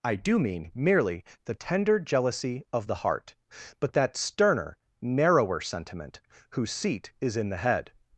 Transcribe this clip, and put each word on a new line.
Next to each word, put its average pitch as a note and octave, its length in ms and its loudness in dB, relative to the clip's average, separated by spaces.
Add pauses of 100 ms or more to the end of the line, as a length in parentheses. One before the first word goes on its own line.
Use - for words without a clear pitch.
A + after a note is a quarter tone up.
I A#2 120 0
do G#3 240 2
mean F2+ 340 -2
merely B2+ 500 2 (220)
the A#2+ 80 -6
tender G3+ 460 0
jealousy B2+ 720 -2
of G#2+ 160 -2
the G#2+ 80 -2
heart, - 400 -4 (440)
but C#3 140 -2
that C3+ 220 2
sterner, B2+ 600 0 (240)
narrower B2+ 600 4
sentiment E2 600 -10 (300)
whose A#2 200 -2
seat - 500 -4
is A#2+ 160 -2
in G#2 120 -2
the F#2+ 80 -4
head. F#2 340 0 (280)